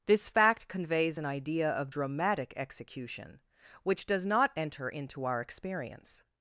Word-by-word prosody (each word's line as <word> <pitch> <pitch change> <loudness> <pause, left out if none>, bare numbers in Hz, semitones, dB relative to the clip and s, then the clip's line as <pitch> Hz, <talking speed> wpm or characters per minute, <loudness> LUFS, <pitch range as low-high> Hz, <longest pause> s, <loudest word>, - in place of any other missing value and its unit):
This 210 0 +5
fact 220 0 +6
conveys 165 -3 0
an 155 - -5
idea 155 +3 -1
of 140 -2 -3
dramatic 145 - -1
execution 130 -2 -8 0.4
which 195 0 +1
does 195 -2 +1
not 240 +7 +4
enter 150 -4 -4
into 135 -1 -7
our 125 -2 0
experience. 185 +8 -4
160 Hz, 140 wpm, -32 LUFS, 140-195 Hz, 0.4 s, fact